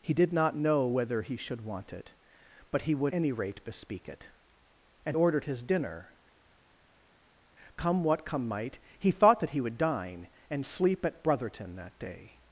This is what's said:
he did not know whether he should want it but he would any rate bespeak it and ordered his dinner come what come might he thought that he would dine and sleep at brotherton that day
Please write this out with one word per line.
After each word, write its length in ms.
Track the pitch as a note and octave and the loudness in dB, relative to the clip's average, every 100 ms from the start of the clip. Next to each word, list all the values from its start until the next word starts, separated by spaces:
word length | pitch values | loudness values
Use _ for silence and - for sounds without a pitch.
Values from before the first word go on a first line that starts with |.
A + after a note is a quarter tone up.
he 120 | - | 0
did 200 | D3 F3 | 2 2
not 220 | E3+ D#3+ | 4 0
know 320 | C3+ D3+ D3+ B2+ | 2 2 4 2
whether 340 | B2 A#2+ A#2 | 0 0 -2
he 160 | G#2 B2 | -4 -8
should 240 | - A#2+ | -6 -8
want 320 | A2 F#2+ - | -8 -10 -10
it 220 | F2+ - - _ _ - - - | -14 -16 -20 _ _ -20 -20 -6
but 120 | C#3+ | -4
he 120 | - | -2
would 180 | C#3+ C#3+ | 0 0
any 200 | F3 D#3 | 0 0
rate 320 | A2+ G2 - | 0 -4 -6
bespeak 460 | - - - G2+ - | -12 -12 -10 -10 -10
it 200 | D2 - - _ _ _ _ _ _ | -16 -18 -20 _ _ _ _ _ _
and 100 | D3 | -4
ordered 320 | D#3 E3+ D3+ D3 | 2 4 2 -2
his 180 | B2+ | -8
dinner 460 | B2 F#3 A2 E2 - - _ _ _ _ _ _ _ _ _ _ _ _ _ _ - - | 0 0 0 -8 -14 -20 _ _ _ _ _ _ _ _ _ _ _ _ _ _ -20 -4
come 260 | E3+ F3+ | 0 2
what 220 | D#3+ D#3+ | 2 0
come 240 | - C#3 A#2+ | 0 -4 -2
might 300 | G#2 B2 - - - | -4 -6 -10 -20 0
he 140 | G3 | 2
thought 260 | - G#3 A3+ | 8 8 8
that 120 | F3 | 2
he 100 | C#3+ | 0
would 160 | A#2+ A2+ | -2 0
dine 500 | D#3+ B2+ F2+ F2+ F2 - - | 0 0 -6 -10 -16 -20 -8
and 180 | C#3+ C3 | -6 -6
sleep 400 | - F3+ F#3 E3 | 2 2 2 -2
at 160 | - | -2
brotherton 540 | D#3 C#3 A2+ - G2 F#2 | 0 0 -2 -8 -12 -10
that 240 | F2+ _ | -14 _
day 400 | A#2+ - - - _ | -12 -10 -18 -20 _